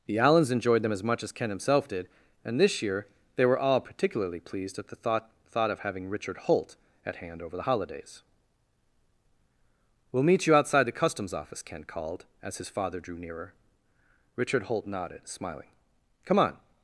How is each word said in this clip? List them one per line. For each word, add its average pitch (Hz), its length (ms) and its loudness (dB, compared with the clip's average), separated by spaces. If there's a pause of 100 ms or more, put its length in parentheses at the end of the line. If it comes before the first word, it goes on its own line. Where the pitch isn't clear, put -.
The 104 140 0
Allens 143 320 6
enjoyed 117 320 2
them 110 80 0
as 98 120 -4
much 117 200 0
as 107 80 -8
Ken 117 180 -6
himself 135 400 0
did, 92 200 -6 (360)
and 113 160 -4
this 196 220 4
year 101 260 -2 (280)
they 131 100 4
were 127 140 4
all 135 220 4
particularly 95 580 -2
pleased 95 400 -8
at 101 80 -12
the - 80 -14
thought 113 360 -2 (200)
thought 113 200 2
of 95 80 -4
having 92 280 -6
Richard 98 300 -6
Holt - 400 0 (300)
at - 100 -8
hand 85 240 -12
over 85 160 -8
the 90 120 -2
holidays. 92 540 -4 (1900)
"We'll 135 180 4
meet 180 160 6
you 160 80 8
outside 143 300 6
the 120 200 0
customs 101 300 -2
office," 76 300 -10
Ken 80 220 -14
called, 82 400 -8 (160)
as 98 160 -10
his 90 120 -10
father 92 300 -4
drew 85 200 -10
nearer. 85 340 -10 (840)
Richard 123 260 0
Holt 110 240 -4
nodded, 92 420 -8
smiling. 82 400 -10 (560)
"Come 196 140 4
on!" 104 180 2 (260)